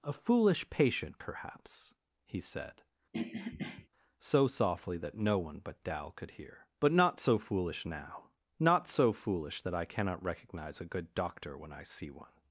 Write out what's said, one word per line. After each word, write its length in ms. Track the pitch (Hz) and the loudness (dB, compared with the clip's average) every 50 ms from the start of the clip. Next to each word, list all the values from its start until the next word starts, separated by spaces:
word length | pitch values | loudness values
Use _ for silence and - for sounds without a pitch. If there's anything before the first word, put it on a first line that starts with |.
| - | -6
"A 80 | 151 | -8
foolish 580 | 139 - - - 240 240 220 202 170 - - _ | -8 -4 2 4 6 6 8 6 4 4 -2 _
patient, 480 | - - 151 123 - - - 76 71 _ | 4 4 4 4 4 0 -6 -8 -10 _
perhaps," 720 | - - - - - - - - _ - - - - - _ _ _ _ _ _ _ | -10 -10 -8 -8 -10 -12 -12 -14 _ -20 -20 -20 -20 -20 _ _ _ _ _ _ _
he 140 | _ - 92 | _ -8 -8
said, 420 | - - - - - - - - _ _ _ _ _ _ - - - - - 208 190 226 - - - - - - - _ _ _ _ _ _ _ | -6 -6 -8 -8 -8 -10 -12 -18 _ _ _ _ _ _ -4 -4 -4 -4 -6 -8 -8 -8 -8 -6 -8 -8 -8 -12 -18 _ _ _ _ _ _ _
so 260 | - - - 139 135 | -2 2 4 4 4
softly 520 | 123 - - 117 92 85 - - - 87 85 | 4 4 2 2 2 2 -2 -4 -6 -6 -4
that 180 | 76 73 - | -4 -6 -4
no 220 | 110 104 104 104 95 | 0 2 2 2 2
one 200 | 85 78 73 - | 0 -4 -10 -12
but 240 | - - 78 _ | -12 -14 -14 _
Dal 300 | _ 87 80 76 73 78 | _ -6 -6 -6 -8 -10
could 200 | - - - 73 | -10 -12 -14 -14
hear, 360 | - - 73 67 - - - _ _ _ | -12 -16 -16 -16 -16 -20 -20 _ _ _
"but 140 | 143 147 | 2 4
not 280 | 160 180 180 175 - | 6 6 4 4 2
so 200 | - - 135 117 | 0 2 4 4
foolish 480 | 107 - - 107 95 90 85 76 - - | 4 2 0 0 0 0 0 -4 -4 -6
now, 460 | 95 80 73 71 71 - - - _ _ _ _ _ _ _ | -6 -6 -6 -8 -12 -14 -16 -16 _ _ _ _ _ _ _
not 280 | 160 165 175 175 175 | 4 4 4 4 2
so 240 | - - - 135 117 107 | 0 4 4 4 4 4
foolish 480 | - - 110 98 85 76 76 - - | 2 -2 -2 -2 0 -2 -4 -8 -6
that 120 | - 92 87 | -4 -4 -2
I 120 | 85 85 | -2 -4
cannot 380 | - - - 101 95 90 - 92 | -4 -2 -2 0 0 -2 -2 -4
recognize 560 | 90 82 - - _ - 82 78 76 73 - | -4 -4 -4 -10 _ -10 -10 -8 -10 -10 -10
a 60 | 90 | -10
good 280 | 82 - 92 82 - _ | -6 -6 -6 -8 -4 _
doctor 440 | 95 90 85 - - - 73 69 | -2 -2 -2 -4 -8 -12 -12 -10
when 160 | 67 78 76 | -10 -12 -12
I 120 | 71 73 73 | -12 -14 -12
see 260 | - - - - 73 | -12 -10 -10 -10 -10
one." 220 | 67 67 65 - _ _ _ _ | -12 -14 -18 -20 _ _ _ _